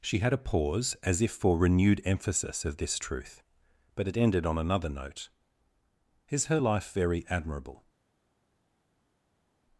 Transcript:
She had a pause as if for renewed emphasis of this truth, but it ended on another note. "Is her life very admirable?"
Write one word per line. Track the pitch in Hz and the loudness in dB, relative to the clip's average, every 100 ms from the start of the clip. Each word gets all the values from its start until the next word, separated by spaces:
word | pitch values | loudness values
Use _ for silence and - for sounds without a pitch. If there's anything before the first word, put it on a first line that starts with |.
She | - 104 | -2 0
had | 120 | 0
a | 131 | -2
pause | - 90 73 90 123 - | 0 0 0 -2 -4 -4
as | 101 87 | -2 0
if | 113 | 0
for | - 98 85 | 2 2 4
renewed | 90 90 101 101 | 4 6 6 4
emphasis | 92 95 - - - - | 0 -2 -2 -4 -4 -6
of | 82 73 | -6 -4
this | 76 - | -6 -6
truth, | - 67 - - _ _ _ _ _ | -6 -8 -8 -20 _ _ _ _ _
but | - 95 | -6 -4
it | 113 | 2
ended | 117 92 82 | 2 4 0
on | 80 | -2
another | 82 95 80 | 0 0 -2
note. | 69 69 - - _ _ _ _ _ _ _ _ _ _ | -8 -12 -14 -18 _ _ _ _ _ _ _ _ _ _
"Is | 143 - | -4 0
her | 156 | 2
life | 123 107 - | 4 2 0
very | 98 87 85 - | 0 2 0 0
admirable?" | 90 78 73 64 64 _ _ _ _ _ _ _ _ _ _ _ _ _ _ _ _ _ _ _ | -4 -2 -8 -10 -18 _ _ _ _ _ _ _ _ _ _ _ _ _ _ _ _ _ _ _